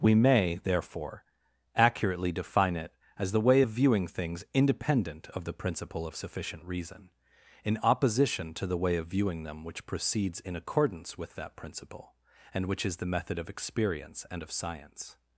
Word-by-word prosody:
We 110 0 +7
may, 110 -8 +6
therefore, 90 -3 -3 0.5
accurately 95 -6 +4
define 95 +1 +2
it 80 - -6 0.3
as 95 -2 -1
the 110 +1 +3
way 130 +4 +8
of 135 -3 +6
viewing 110 -5 +4
things 85 0 -5
independent 135 - +2
of - - -7
the - - -5
principle 80 0 -4
of 80 - -9
sufficient 80 - -6
reason, 90 +1 -8 0.5
in 110 +1 +1
opposition 115 - +3
to 95 - -3
the 90 -1 -1
way 90 0 +1
of 85 -1 -3
viewing 95 -3 -1
them 80 +1 -10
which 85 - -9
proceeds 95 -5 0
in 90 -2 -8
accordance 90 - -1
with - - -9
that - - -10
principle, - - -11 0.4
and 95 -1 -1
which 95 0 -2
is 90 -3 -1
the 90 - -4
method 85 -1 -2
of 80 - -9
experience 100 -9 -3
and - - -7
of - - -11
science. 80 -4 -5
90 Hz, 170 wpm, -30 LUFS, 85-110 Hz, 0.5 s, way